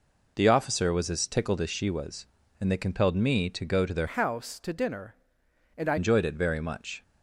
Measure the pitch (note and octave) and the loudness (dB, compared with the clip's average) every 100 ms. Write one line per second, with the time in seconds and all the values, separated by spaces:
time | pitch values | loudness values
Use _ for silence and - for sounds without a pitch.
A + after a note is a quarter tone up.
0 | _ _ _ - G#2 B2 - - F2 F2 | _ _ _ 4 6 6 4 0 2 2
1 | E2+ E2+ - - - F#2 E2 - G2+ E2 | 0 -4 -2 -2 0 -2 -2 -2 -2 -4
2 | C#2+ - - _ _ _ F#2+ F#2 G2 F2+ | -6 -12 -18 _ _ _ -2 0 -2 2
3 | G2 F2+ B2 B2 F2 - E2 F#2+ F#2 E2 | 2 4 2 2 0 -4 -2 0 0 -2
4 | D#2+ A#3+ F#3 A#2 - - - E3 B3+ G#2 | -2 -2 -2 -4 -10 -10 -10 -4 -4 -6
5 | G#2+ _ _ _ _ _ _ - D#3+ C#3+ | -12 _ _ _ _ _ _ -6 -2 0
6 | F2 A2+ E2+ D2+ E2+ D#2+ D#2+ D2+ - - | 4 4 2 0 0 0 -4 -8 -12 -16
7 | _ _ | _ _